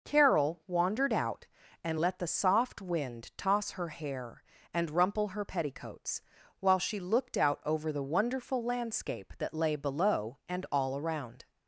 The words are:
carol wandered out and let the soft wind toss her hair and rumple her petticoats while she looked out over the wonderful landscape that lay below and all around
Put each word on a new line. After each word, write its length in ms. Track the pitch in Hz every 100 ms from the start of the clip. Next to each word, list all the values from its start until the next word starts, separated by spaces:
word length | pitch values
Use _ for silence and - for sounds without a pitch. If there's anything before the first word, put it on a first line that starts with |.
carol 600 | - 294 285 180 143 175
wandered 480 | - 175 180 220 269
out 340 | 196 117 - - _ - -
and 180 | 165 160
let 200 | 170 -
the 80 | 117
soft 540 | - 190 202 247 -
wind 500 | 185 170 135 120 - -
toss 340 | 190 202 -
her 180 | - 170
hair 540 | 151 151 135 120 - _ - -
and 180 | 170 165
rumple 380 | 156 185 214 208
her 160 | 196
petticoats 760 | 202 185 151 - 120 - - - _ - - _
while 180 | 190 185
she 200 | - 202
looked 380 | 180 226 - 208
out 240 | 151 -
over 260 | - 156 156
the 120 | 143
wonderful 600 | 135 165 240 262 - 262
landscape 720 | 233 247 233 - - 113 95 -
that 160 | 160
lay 200 | 156 160
below 600 | 151 143 139 202 135 110 131 -
and 180 | 180 -
all 260 | 143 135 139
around 480 | 160 156 120 123 - _